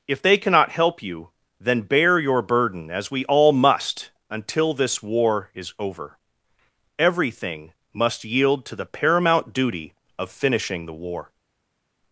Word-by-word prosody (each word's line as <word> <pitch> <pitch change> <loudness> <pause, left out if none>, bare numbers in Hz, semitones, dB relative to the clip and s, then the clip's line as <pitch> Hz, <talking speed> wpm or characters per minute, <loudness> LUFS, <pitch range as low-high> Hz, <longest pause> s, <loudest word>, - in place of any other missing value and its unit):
If 140 -1 -3
they 195 +2 +6
cannot 200 -4 +4
help 170 -4 0
you, 85 -4 -11 0.3
then 125 -1 0
bear 160 - +4
your 135 -5 0
burden, 115 -10 -1
as 100 +3 -7
we 130 -1 -3
all 150 +2 +6
must, 140 0 +1 0.2
until 155 +10 -2
this 130 -5 -2
war 110 -2 -1
is 90 -1 -11
over. 95 -8 -9 0.8
Everything 115 - -1 0.2
must 115 0 -2
yield 135 +4 +1
to - - -12
the - - -8
paramount 165 +1 +1
duty 115 - -4 0.2
of - - -7
finishing 85 -3 -2
the 80 - -13
war." 90 +2 -10
120 Hz, 145 wpm, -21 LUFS, 95-150 Hz, 0.8 s, they